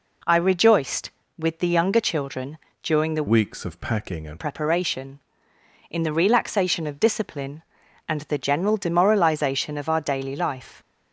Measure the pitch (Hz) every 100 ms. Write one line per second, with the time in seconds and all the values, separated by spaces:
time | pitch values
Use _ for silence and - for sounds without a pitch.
0 | _ _ - 170 180 180 220 196 135 -
1 | - _ _ - 160 160 175 170 180 202
2 | - 156 139 135 131 156 _ _ - 156
3 | 160 156 147 113 107 - 90 - - 110
4 | - 85 78 76 151 - 151 175 175 -
5 | 135 139 _ _ _ _ _ _ _ 170
6 | 165 151 190 240 - 208 185 - 156 143
7 | 220 - 180 147 135 151 _ _ _ _
8 | - 151 - 143 143 147 196 214 170 170
9 | 190 214 165 156 139 135 - 147 143 160
10 | 147 135 135 139 170 131 - - _ _
11 | _